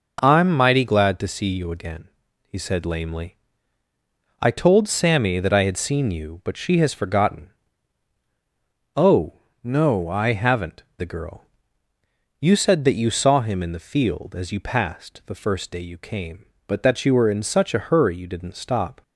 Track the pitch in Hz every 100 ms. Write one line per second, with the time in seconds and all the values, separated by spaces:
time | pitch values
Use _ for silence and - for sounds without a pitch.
0 | _ - 131 156 180 151 127 131 120 104
1 | 101 92 98 - 101 92 87 85 87 80
2 | - _ _ _ _ 95 - 90 85 82
3 | 82 82 85 _ _ _ _ _ _ _
4 | _ _ _ _ 120 - 175 202 214 -
5 | 170 160 104 90 92 101 98 92 - 143
6 | 127 82 78 85 - - - 180 147 -
7 | 98 101 101 - 78 _ _ _ _ _
8 | _ _ _ _ _ _ _ _ _ -
9 | 185 131 78 _ _ _ 120 135 156 104
10 | 82 98 113 104 123 127 85 - _ _
11 | 87 87 80 - _ _ _ _ _ _
12 | _ _ _ _ 156 202 - 180 131 120
13 | 117 - 135 139 110 95 85 85 - 147
14 | 113 - 92 90 92 101 - 123 98 -
15 | - - - 98 107 95 - 87 87 87
16 | - 107 85 82 _ _ - 104 131 120
17 | 139 127 113 104 110 190 190 110 - 165
18 | 117 87 90 87 87 - - 120 87 -
19 | _